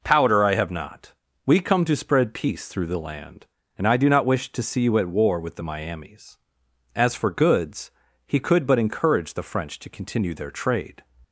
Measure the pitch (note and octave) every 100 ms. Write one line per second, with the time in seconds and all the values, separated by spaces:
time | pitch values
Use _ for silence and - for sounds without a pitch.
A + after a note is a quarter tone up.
0 | - D3+ B2+ G#2 G#2 G2 F#2 F2 D2 -
1 | - _ _ _ - F3+ - F#3 D#3+ C#3+
2 | - C3+ A#2+ - C#3+ E2 - G2+ E2 F2
3 | D#2 D2 D2 - - _ _ - G#2+ B2
4 | C#3+ C#3+ A#2+ C3 - - - B2+ A#2+ A2
5 | F2+ F2+ A2 F2 E2 - E2 D2+ D#2 E2
6 | - G#2 - - _ _ _ _ _ A2
7 | B2 - G#2+ F2 D3 A2+ D#2+ - - _
8 | _ _ _ C#3 - F3 C3 B2+ A2 -
9 | D#3+ A#2 E2 - - G#2 D#2+ - - -
10 | F#2 A#2 F#2 E2 D2 - C3 A#2 - -
11 | _ _ _